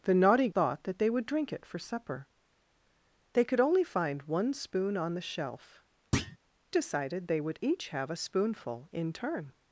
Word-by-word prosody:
The 190 -3 +5
naughty 210 +8 +8
thought 165 -5 +1
that 185 -1 -4
they 220 +1 +4
would 245 -1 0
drink 295 -2 -1
it - - -7
for - - -9
supper. 235 +8 -7 1.1
They 240 -1 +6
could 250 +1 0
only 335 +9 +7
find 150 - -2
one 185 - 0
spoon 195 -7 -1
on 170 -1 -1
the 175 - -4
shelf, - - -7 0.9
decided 175 - -1
they 160 -2 +1
would 160 +1 -4
each 320 - 0
have 135 -1 -4
a 165 - -4
spoonful 165 - -2
in 165 -1 -3
turn. 180 - -5
190 Hz, 175 wpm, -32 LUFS, 160-245 Hz, 1.1 s, naughty